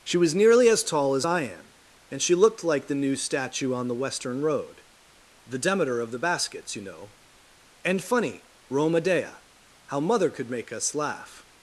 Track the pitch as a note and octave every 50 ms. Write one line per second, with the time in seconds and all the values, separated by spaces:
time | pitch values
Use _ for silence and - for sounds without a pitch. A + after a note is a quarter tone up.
0 | _ - - F3 F3 D#3+ D3 F#3+ G#3+ A3+ A#3 B3 B3+ A3+ A3 - - - E3 D3+
1 | C#3 C3+ C3+ C3+ C#3+ E3+ F3 F3 C#3+ A2 F2 E2 - - - - - - - -
2 | - - C#3 C#3 - - F3+ F3 G3+ A3+ A3 - - E3 D3+ C#3 - - C#3+ C#3
3 | C#3 C#3 C3+ C3 - - D#3 C#3+ C3 B2 - - C#3+ B2+ B2+ B2 B2 B2 A#2+ A#2+
4 | C3+ C3 - - - C3 B2 C3+ D3 D#3 D3 A#2 F2 - - - - - - -
5 | - - - - - - - - - A2+ A#2+ C3 B2 F#3 G3 F#3+ D#3+ C3 B2 A#2+
6 | A#2 A2+ A#2+ B2 C#3+ F3 F3 D3+ - - - - - - - A2+ G2+ F#2+ E2+ D#2+
7 | G2 - - - - - - - - - - - - - - - - E3+ F#3+ F#3+
8 | - - B3 B3 G3+ C3 F#2+ E2 - - - - - - B2+ C#3 D3+ D#3+ E3 E3
9 | D#3 F#3 F3+ D3 G#2 - - - - - - - - - - - - - C#3 C#3+
10 | D3+ F3+ A#3+ A3+ F3+ C#3 - - B2+ A2+ B2 A#2 A2 - A#2 G#2+ - - - D3
11 | D3 C#3 G#2+ - - - - - - - - -